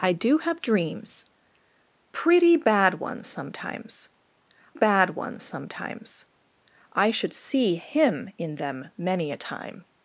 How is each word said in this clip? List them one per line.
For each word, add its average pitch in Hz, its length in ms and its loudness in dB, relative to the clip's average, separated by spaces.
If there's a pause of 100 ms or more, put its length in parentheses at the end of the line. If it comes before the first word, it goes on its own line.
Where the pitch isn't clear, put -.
I 185 100 4
do 240 260 2
have 330 220 -4
dreams, 175 640 -2 (840)
pretty 339 460 6
bad 196 420 4
ones - 280 -8
sometimes - 800 -8 (640)
bad 196 420 2
ones - 280 -6
sometimes. - 840 -10 (680)
I 202 160 4
should 202 240 -2
see 226 420 2
him 202 640 0
in 156 180 -4
them 139 400 -6
many 175 360 -2
a - 40 -6
time. - 500 -10 (180)